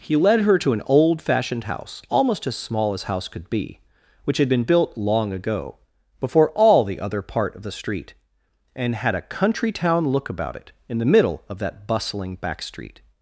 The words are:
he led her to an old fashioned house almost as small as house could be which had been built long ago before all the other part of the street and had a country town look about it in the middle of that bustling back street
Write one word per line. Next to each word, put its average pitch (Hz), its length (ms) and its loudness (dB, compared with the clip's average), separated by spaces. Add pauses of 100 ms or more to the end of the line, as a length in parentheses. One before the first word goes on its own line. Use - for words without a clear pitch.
he 151 140 -2
led 202 260 4
her 202 160 4
to 139 160 2
an 107 140 0
old 160 340 6
fashioned 123 440 -2
house - 420 -8
almost 233 400 0
as 123 80 -4
small 110 380 -2
as 92 100 -8
house 92 240 -6
could - 240 -10
be - 300 -4 (460)
which 143 120 -2
had 143 100 2
been 123 140 2
built 170 340 2
long 104 380 0
ago 95 440 -6 (420)
before 156 320 4
all 208 320 6
the 98 160 -4
other 104 200 -4
part - 360 -4
of 101 80 -16
the 101 80 -8
street - 420 -8 (600)
and 123 180 -4
had 107 220 -2
a 87 60 -4
country 220 500 -2
town 170 360 0
look 135 220 -2
about 82 260 -6
it - 140 -18 (180)
in 117 120 -4
the 120 120 2
middle 139 380 2
of 95 80 -8
that 101 300 -8
bustling 101 480 -6
back 82 260 -8
street - 400 -16 (200)